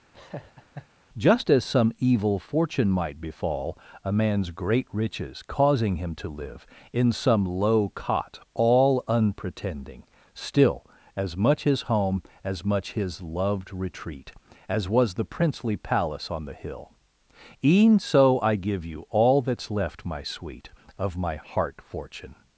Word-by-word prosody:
Just 235 +3 +4
as 130 - +5
some 115 -4 +3
evil 105 -6 +2
fortune 145 - 0
might 85 -5 -2
befall 80 -2 -5 0.3
A 95 - -3
man's 105 -3 +1
great 105 +9 -1
riches, 110 +1 -5
causing 125 - +2
him 85 0 -6
to - - -8
live 75 -1 -12 0.3
In 120 0 +3
some 115 -4 +2
low 100 +3 +1
cot, - - -4
all 125 +3 +4
unpretending, 100 - -3 0.3
still - - +2 0.3
As 95 -3 -4
much 140 +10 +2
his 140 -3 +2
home 95 -5 0 0.2
as 95 -2 -5
much 100 -3 -1
his 95 -4 -5
loved 95 +4 -3
retreat, 90 -6 -9 0.4
As 105 -4 -2
was 115 -2 +3
the 110 - -2
princely 130 -10 -2
palace - - -3
on 80 - -6
the 70 -2 -11
hill, - - -12 0.7
E'en 210 +9 +8
so 135 -8 +5
I 110 -1 +2
give 100 -2 -4
you 80 -1 -11
all 120 +6 +5
that's 125 -3 -4
left, 100 -6 -4
my - - -7
sweet! - - -10 0.3
Of 95 -2 -4
my 85 -3 -3
heart 75 - -4
fortune.' - - -12
105 Hz, 140 wpm, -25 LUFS, 90-125 Hz, 0.7 s, E'en